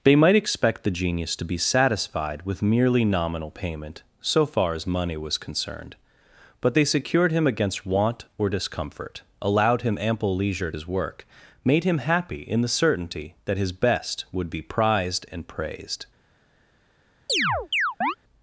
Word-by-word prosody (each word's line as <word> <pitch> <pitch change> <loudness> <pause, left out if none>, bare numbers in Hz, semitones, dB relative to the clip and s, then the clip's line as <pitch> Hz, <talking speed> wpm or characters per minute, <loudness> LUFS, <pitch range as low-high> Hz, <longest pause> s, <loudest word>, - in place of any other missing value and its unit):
They 140 +1 +9
might 160 +7 +8
expect 200 - +2
the 105 - 0
genius 85 -2 -2
to - - -7
be 85 0 -4
satisfied 85 - +1
with 100 +1 -5
merely 120 +3 +4
nominal 85 -5 -1
payment, 80 -4 -9 0.2
so 155 -2 +3
far 90 - 0
as 80 +2 -6
money 90 -3 -2
was 75 -1 -2
concerned; - - -6 0.6
but 125 - +2
they 155 -1 +5
secured 160 +4 +2
him 160 -3 +3
against 105 -4 -1
want 105 +5 0
or 105 -1 +1
discomfort, - - -6 0.2
allowed 105 +4 +3
him 115 -4 -1
ample 105 -3 -1
leisure 95 -3 -2
his 75 +1 -8
work, 95 -1 -5 0.4
made 155 +7 +4
him 175 -3 +3
happy 170 +6 -1
in 115 +3 0
the 120 - +1
certainty 90 - 0
that 100 -1 -1
his 95 -2 -1
best 95 - 0
would 90 -3 -4
be 80 - -5
prized 95 -2 +1
and 85 -3 -10
praised. - - -7
100 Hz, 150 wpm, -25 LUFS, 85-125 Hz, 0.6 s, They